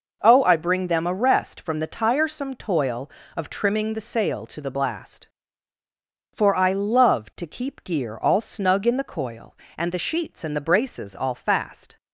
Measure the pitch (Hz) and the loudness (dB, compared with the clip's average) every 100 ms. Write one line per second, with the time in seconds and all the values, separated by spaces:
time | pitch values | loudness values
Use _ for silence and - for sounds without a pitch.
0 | _ _ 214 269 214 165 170 185 180 165 | _ _ 6 8 6 2 2 0 0 0
1 | 170 185 254 190 - - - 156 156 - | 0 0 2 2 0 -10 -6 -4 -4 -2
2 | 220 277 311 - 269 254 - 170 135 120 | 0 2 0 -2 -8 -8 -2 0 0 -4
3 | 139 - - - 147 - 202 214 214 220 | -10 -16 -10 -10 -8 -2 0 0 -2 -2
4 | - 233 185 117 107 - 139 135 135 104 | -2 0 0 -2 -8 -8 -6 -2 -2 -2
5 | - - - _ _ _ _ _ _ _ | -12 -16 -16 _ _ _ _ _ _ _
6 | _ _ _ - 202 175 185 196 202 240 | _ _ _ 2 2 4 2 0 2 4
7 | 240 127 110 - 160 - 254 - - 160 | 4 4 -2 -10 -10 -6 -8 -8 -4 -2
8 | 117 110 139 185 - - 190 196 214 254 | -2 0 2 2 0 -2 0 2 2 0
9 | 277 - 127 113 110 _ - - 170 170 | -4 -4 -6 -8 -18 _ -20 -6 -4 -2
10 | - 330 339 - 156 147 147 185 262 - | -2 -2 -4 -6 -4 -4 2 2 2 -6
11 | 101 - 131 123 - 180 - - - - | -8 -4 -4 -2 0 -2 -2 -12 -14 -18
12 | _ | _